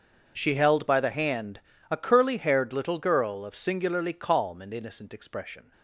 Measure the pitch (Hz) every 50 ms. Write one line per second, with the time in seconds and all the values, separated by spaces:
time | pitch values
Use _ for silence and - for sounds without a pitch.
0 | _ _ _ _ _ _ _ - - 151 143 139 147 151 151 151 - - 139 135
1 | 123 120 104 143 156 151 131 117 107 104 98 - _ _ _ _ _ _ 160 -
2 | - - 240 247 254 262 254 202 - 160 139 135 131 113 127 139 131 170 175 160
3 | - 190 165 139 117 107 101 98 101 104 - - - 175 190 185 175 180 175 180
4 | 170 175 170 _ - - 170 139 107 92 87 87 95 101 110 117 110 107 - -
5 | 110 101 - 104 - - - 101 92 - - - - 82 _ _